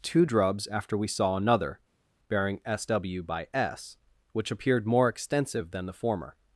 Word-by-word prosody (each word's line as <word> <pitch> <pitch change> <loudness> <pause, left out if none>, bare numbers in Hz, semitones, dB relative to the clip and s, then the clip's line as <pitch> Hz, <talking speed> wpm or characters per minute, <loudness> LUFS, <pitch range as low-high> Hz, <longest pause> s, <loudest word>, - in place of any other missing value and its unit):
Two 170 +1 +5
drubs 100 - +2
after 105 0 -3
we 105 0 -2
saw 95 0 +2
another, 110 +4 +2 0.5
bearing 100 -1 0
S 105 -2 -2
W 95 -5 -2
by 80 0 -5
S, - - -2 0.4
which 110 - -2
appeared 120 +1 +1
more 120 +2 +6
extensive 140 - -2
than 95 -1 -6
the 95 - -8
former. 115 +1 -3
105 Hz, 165 wpm, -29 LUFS, 95-115 Hz, 0.5 s, more